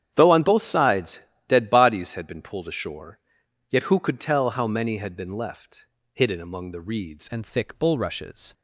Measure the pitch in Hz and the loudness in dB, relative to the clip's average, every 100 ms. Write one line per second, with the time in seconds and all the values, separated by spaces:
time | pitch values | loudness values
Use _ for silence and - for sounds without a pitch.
0 | _ - 170 165 160 214 - 175 135 98 | _ 6 6 6 4 2 2 2 4 2
1 | 82 - _ _ _ 127 107 123 123 104 | -2 -14 _ _ _ 2 6 6 6 4
2 | 87 - 82 82 - 98 82 - - 76 | -6 -10 -12 -14 -12 -12 -10 -10 -10 -12
3 | 80 - _ _ _ _ _ 131 - 190 | -16 -20 _ _ _ _ _ -2 2 0
4 | - 127 - 147 123 120 113 110 113 107 | 0 -6 -2 0 0 -2 -2 -2 -2 -4
5 | 101 90 92 104 113 - _ - _ _ | -8 -10 -10 -8 -8 -12 _ -20 _ _
6 | _ - 123 90 85 90 90 87 85 113 | _ -2 -2 -2 -8 -10 -8 -10 -8 -8
7 | 87 76 - 117 107 123 - - 165 147 | -8 -12 -10 -10 -6 -6 -6 -2 -2 0
8 | 90 - - - - - | -2 -6 -12 -10 -12 -10